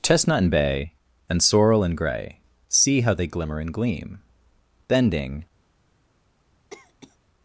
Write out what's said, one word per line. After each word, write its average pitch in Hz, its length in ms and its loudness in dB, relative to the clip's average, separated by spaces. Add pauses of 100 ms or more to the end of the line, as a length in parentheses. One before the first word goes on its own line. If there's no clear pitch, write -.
Chestnut 160 360 2
and 92 100 2
bay, 73 440 0 (360)
and 87 140 0
sorrel 107 400 4
and 85 120 -2
gray, 64 460 -6 (260)
See 139 340 2
how 117 120 0
they 87 140 -2
glimmer 78 320 -6
and 80 120 -6
gleam! 101 460 -6 (720)
Bending 82 580 0 (2000)